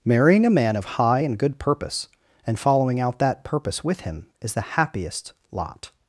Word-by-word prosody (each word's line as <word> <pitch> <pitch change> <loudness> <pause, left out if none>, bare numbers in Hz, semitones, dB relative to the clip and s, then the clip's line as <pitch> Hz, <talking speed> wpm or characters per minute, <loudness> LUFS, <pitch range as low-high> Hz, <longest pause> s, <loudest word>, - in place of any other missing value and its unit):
"Marrying 155 - +6
a - - +5
man 115 - +3
of 100 -3 -6
high 125 +2 +4
and 130 -9 -1
good 140 +3 -1
purpose, 145 0 -2 0.4
and 110 -2 -1
following 130 -1 +2
out 125 0 -2
that 135 -1 0
purpose 150 0 -4
with 180 +4 -2
him 85 -3 -10
is 115 -3 -5
the 115 +6 -6
happiest" 150 - -2 0.2
lot. - - -9
130 Hz, 185 wpm, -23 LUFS, 115-145 Hz, 0.4 s, Marrying